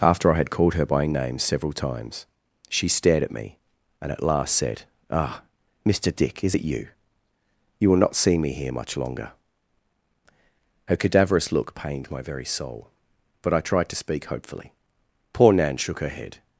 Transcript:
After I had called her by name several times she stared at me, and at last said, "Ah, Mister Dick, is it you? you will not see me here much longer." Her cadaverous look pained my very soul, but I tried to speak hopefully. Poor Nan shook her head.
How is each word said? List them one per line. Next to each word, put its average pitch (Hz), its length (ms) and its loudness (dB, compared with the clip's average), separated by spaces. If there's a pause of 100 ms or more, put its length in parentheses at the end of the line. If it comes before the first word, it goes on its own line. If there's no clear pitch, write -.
After 85 300 4
I 80 40 2
had 80 120 0
called 85 240 2
her 80 120 0
by 71 200 0
name 65 320 -2
several 73 360 -4
times 60 520 -8 (460)
she - 160 -4
stared 80 360 4
at - 80 -6
me, 55 260 -10 (420)
and 71 120 -8
at - 100 -6
last 73 340 0
said, 58 280 -4 (260)
"Ah, 78 320 -4 (420)
Mister 101 260 2
Dick, - 360 -2
is 92 100 0
it - 100 0
you? 64 260 -6 (880)
you 104 100 4
will 92 160 6
not - 120 0
see 90 200 4
me 78 160 0
here 65 220 -6
much 60 240 -8
longer." 64 320 -8 (1600)
Her 90 100 0
cadaverous 95 520 2
look - 240 -2
pained 69 360 -8
my 67 100 -8
very 65 240 -10
soul, 62 460 -10 (500)
but 82 140 0
I 82 80 2
tried 90 260 0
to - 140 -8
speak 76 240 -6
hopefully. - 480 -12 (580)
Poor 113 220 8
Nan 73 240 2
shook - 220 -6
her 73 100 -4
head. 58 300 -14 (200)